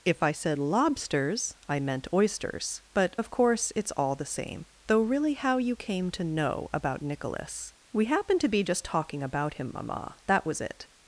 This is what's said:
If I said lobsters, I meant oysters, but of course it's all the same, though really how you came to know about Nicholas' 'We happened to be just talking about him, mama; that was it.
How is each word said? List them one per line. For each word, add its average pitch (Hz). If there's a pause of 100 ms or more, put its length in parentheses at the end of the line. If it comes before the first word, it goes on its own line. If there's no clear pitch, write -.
If 175
I 151
said 156
lobsters, 175 (140)
I 143
meant 139
oysters, - (100)
but 190
of -
course 240
it's 214
all 139
the 147
same, - (220)
though 220
really 285
how 262
you 247
came 185
to 175
know 156
about 135
Nicholas' - (200)
'We 220
happened 359
to 277
be 202
just 170
talking 147
about 147
him, 131
mama; - (120)
that 196
was 156
it. - (200)